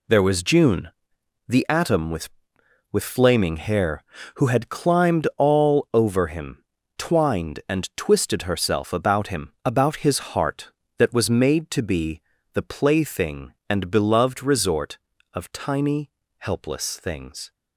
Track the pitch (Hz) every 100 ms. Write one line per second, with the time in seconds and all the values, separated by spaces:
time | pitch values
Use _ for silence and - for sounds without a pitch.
0 | - 110 95 92 90 165 151 85 85 _
1 | _ _ _ _ - 123 - 156 170 95
2 | 80 80 - _ _ _ _ _ _ 104
3 | - - 127 123 87 80 - 107 87 73
4 | _ - - - 139 120 - - 175 175
5 | 175 165 147 - 143 147 147 143 - 117
6 | 110 95 85 82 69 60 _ _ _ -
7 | - 165 151 98 82 71 - 95 87 -
8 | - 208 - 98 92 85 - 76 69 87
9 | 101 101 101 85 73 _ 131 120 139 -
10 | 151 135 - 98 78 - - _ _ _
11 | 123 120 110 120 131 160 160 - 104 90
12 | 80 78 _ _ _ 104 - - 143 156
13 | 151 - 82 71 69 _ _ 101 90 107
14 | 104 110 127 127 131 135 95 78 71 -
15 | _ _ _ 90 - - - 139 143 147
16 | 147 _ _ _ - 87 - 67 - -
17 | 92 73 65 - - _ _